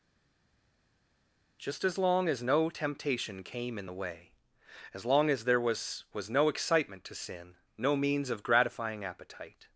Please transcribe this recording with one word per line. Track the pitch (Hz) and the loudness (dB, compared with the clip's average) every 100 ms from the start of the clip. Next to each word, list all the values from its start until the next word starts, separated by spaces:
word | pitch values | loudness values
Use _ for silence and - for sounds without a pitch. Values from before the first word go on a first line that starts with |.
| _ _ _ _ _ _ _ _ _ _ _ _ _ _ _ _ | _ _ _ _ _ _ _ _ _ _ _ _ _ _ _ _
Just | - - | -8 -2
as | 190 175 | -2 2
long | 185 180 180 | 2 4 2
as | 123 | 0
no | 120 151 160 | 2 2 2
temptation | - 151 143 151 127 - 95 | 0 -4 -2 -2 -2 -4 -10
came | 95 120 120 110 | -8 -6 -4 -6
in | |
the | 95 92 | -8 -6
way; | 92 82 87 _ _ _ - - - | -6 -6 -16 _ _ _ -20 -20 -14
as | 101 117 | -8 2
long | 139 156 | 4 4
as | 131 | 2
there | 117 123 | 4 4
was | 120 113 - - - | 4 0 -4 -10 -8
was | 107 95 | -8 -2
no | 127 156 | 2 2
excitement | 147 - 165 139 95 | 2 2 2 0 -10
to | - | -14
sin, | 104 - 90 87 - _ - | -12 -10 -10 -12 -20 _ -2
no | 127 143 | 0 2
means | 139 143 135 | 2 0 -2
of | 110 | -4
gratifying | - 120 123 - 113 107 | 4 4 4 0 -6 -4
appetite. | 98 90 - - 92 _ - | -6 -8 -16 -14 -14 _ -20